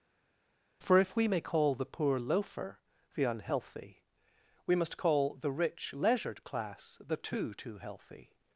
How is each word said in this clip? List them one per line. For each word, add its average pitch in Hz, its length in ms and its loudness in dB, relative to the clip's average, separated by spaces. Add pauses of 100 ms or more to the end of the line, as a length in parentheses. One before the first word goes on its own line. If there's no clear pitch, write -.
(800)
For 185 160 6
if 190 180 4
we 226 120 4
may 190 120 2
call 151 360 2
the 127 100 -2
poor 139 320 0
loafer 127 640 -2 (340)
the 143 100 0
unhealthy, 113 800 -4 (640)
we 180 80 2
must 175 240 0
call 147 420 2
the 143 120 -2
rich 156 420 -4
leisured 151 500 0
class - 640 -8
the 151 100 -2
too 156 380 -4
too 107 240 -10
healthy. 101 540 -14 (240)